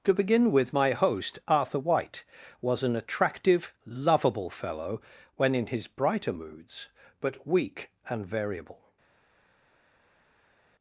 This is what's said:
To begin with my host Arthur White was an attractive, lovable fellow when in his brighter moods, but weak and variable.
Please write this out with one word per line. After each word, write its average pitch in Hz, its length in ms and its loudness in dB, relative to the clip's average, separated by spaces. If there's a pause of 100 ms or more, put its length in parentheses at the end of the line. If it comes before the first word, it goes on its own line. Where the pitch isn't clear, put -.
To 190 100 6
begin 214 360 4
with 135 220 2
my 135 200 4
host 117 440 0 (100)
Arthur 147 300 2
White 147 460 -2 (360)
was 123 220 0
an 123 140 0
attractive, - 760 0 (140)
lovable 123 640 0
fellow 85 500 -6 (360)
when 135 180 2
in 120 140 0
his 113 180 -4
brighter 147 480 -2
moods, 78 560 -14 (320)
but - 260 -6
weak 151 460 -2 (160)
and 110 180 -4
variable. 101 680 -8 (1900)